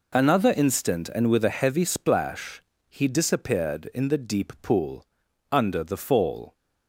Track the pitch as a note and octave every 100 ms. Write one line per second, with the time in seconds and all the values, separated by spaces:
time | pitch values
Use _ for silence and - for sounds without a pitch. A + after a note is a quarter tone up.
0 | _ C3 C3+ F#3 A#3+ - C#3+ - - E2+
1 | E2+ A2 A#2 A2+ G#2+ - C3+ C#3 F3 -
2 | - G2+ C#2+ - - - _ _ _ -
3 | C#3 C3 - F3+ - G2+ D#2+ D2+ - -
4 | C3+ D3+ A#2 G2+ F#2+ - - G#2 D2 C2
5 | _ _ _ _ _ C#3+ G#2+ F2 D#2 F#2+
6 | - B2 E2 A1+ A1+ _ _ _